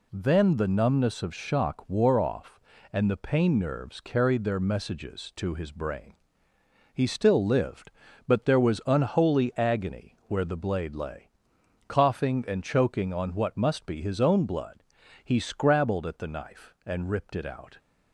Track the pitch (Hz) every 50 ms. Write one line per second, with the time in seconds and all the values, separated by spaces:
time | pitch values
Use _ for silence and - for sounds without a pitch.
0 | _ _ - 98 92 131 160 190 202 196 160 110 107 95 95 104 110 123 135 139
1 | 127 117 - - - 87 - - - - 147 143 101 80 - - - - 92 104
2 | 113 127 131 113 87 65 53 - - - _ _ _ _ - - - - - 98
3 | 104 101 98 - - - - 151 175 180 156 110 90 78 65 60 64 71 - -
4 | _ - - 120 123 127 131 120 104 104 98 95 92 98 104 101 - - 95 76
5 | 76 65 - - - - _ - - 92 80 78 82 76 76 80 80 78 73 65
6 | - - - _ _ _ _ _ _ _ _ _ _ _ _ _ _ _ _ -
7 | 127 123 - - - 214 196 131 98 98 123 131 80 64 - - - - _ _
8 | - - - - _ - 123 113 _ - 135 131 123 117 110 - - - 131 147
9 | 139 - - 165 165 165 147 139 127 120 - - 117 117 120 113 92 87 67 60
10 | - - _ _ _ _ 104 98 92 85 90 82 85 98 98 95 85 78 73 76
11 | 71 67 57 - _ _ _ _ _ _ _ _ _ _ _ _ _ _ - 143
12 | 139 139 127 - 143 131 131 131 120 101 98 95 90 - - 135 127 120 - 113
13 | 95 92 90 87 92 92 85 101 110 92 _ 98 110 147 156 - _ - 82 78
14 | 78 101 95 92 123 151 196 202 151 90 90 78 60 57 - _ _ _ _ _
15 | _ - - - _ - 127 113 - - - - - 143 147 151 143 117 101 87
16 | 78 82 - - 90 80 78 76 65 - - - - - _ _ _ 107 90 87
17 | 87 90 101 98 _ _ - - 76 71 64 - 65 - - - _ _ _ _
18 | _ _